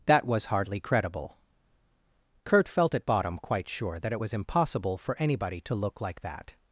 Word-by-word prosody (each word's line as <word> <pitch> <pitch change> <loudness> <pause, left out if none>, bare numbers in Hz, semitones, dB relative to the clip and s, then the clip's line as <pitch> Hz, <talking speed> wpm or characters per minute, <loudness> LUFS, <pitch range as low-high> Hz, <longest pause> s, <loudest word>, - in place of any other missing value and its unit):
That 150 0 +7
was 115 -3 +1
hardly 100 -1 -1
credible. - - -1 1.1
Kurt 205 -3 +6
felt 170 -4 +2
at 135 - -1
bottom 90 -5 +1
quite - - -3
sure 85 - -4
that 110 +7 -4
it 115 - -3
was 110 +1 -4
impossible 110 - 0
for - - -5
anybody 130 - -1
to 125 - -4
look 105 -2 -4
like - - -6
that. - - -11
110 Hz, 180 wpm, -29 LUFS, 95-145 Hz, 1.1 s, That